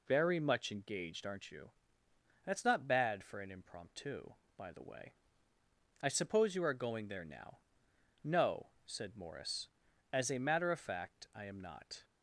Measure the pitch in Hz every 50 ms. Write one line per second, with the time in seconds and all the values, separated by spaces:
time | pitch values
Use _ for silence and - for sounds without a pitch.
0 | _ - 131 143 160 175 175 165 151 143 123 120 - - 104 104 98 - 104 95
1 | 87 82 82 - - 101 101 92 - - 80 76 - - _ _ _ _ _ _
2 | _ _ _ _ _ _ _ _ _ - 196 - - 240 247 175 131 135 127 127
3 | 123 113 104 95 - - - 101 98 95 95 92 - - - 87 87 80 _ -
4 | - 143 127 87 - - - _ _ _ _ - 101 90 80 - 65 - - -
5 | - - _ _ _ _ _ _ _ _ _ _ _ _ _ _ _ _ _ _
6 | - 139 - - 175 - - 214 220 214 180 185 175 151 131 123 127 117 113 110
7 | 107 101 101 95 87 78 71 57 - - - - _ _ _ _ _ _ _ _
8 | _ _ _ _ - 147 165 175 147 107 85 - - - _ _ _ - - -
9 | 113 95 117 107 87 82 78 69 - - - - - - _ _ _ _ _ _
10 | _ _ - 131 123 135 139 123 127 147 156 170 175 175 170 - - - 95 90
11 | 87 - _ _ - _ _ 110 104 101 98 98 92 87 76 - - _ - -
12 | - _ _ _